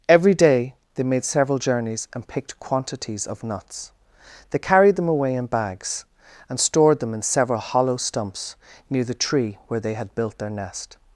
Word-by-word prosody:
Every 175 +4 +9
day 135 -8 +4 0.2
they 135 - -2
made 130 0 0
several 140 -3 +2
journeys 120 -4 -2
and 120 -3 -10
picked 140 -1 -8
quantities 130 -6 -4
of - - -10
nuts. 105 -5 -9 0.6
They - - -1
carried 195 +1 +7
them 180 -2 -1
away 140 -5 +1
in 125 -1 -3
bags, 110 -6 -4 0.4
and 125 0 -6
stored 155 0 +5
them 115 -2 -5
in 110 - -7
several 125 0 +2
hollow 125 +3 +1
stumps 115 -5 -5 0.3
near 130 -2 0
the 125 - -5
tree 120 -7 0
where 115 - -3
they 110 0 -4
had 110 -2 -9
built 115 -2 -4
their 105 - -7
nest. 100 -3 -9
125 Hz, 180 wpm, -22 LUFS, 110-140 Hz, 0.6 s, Every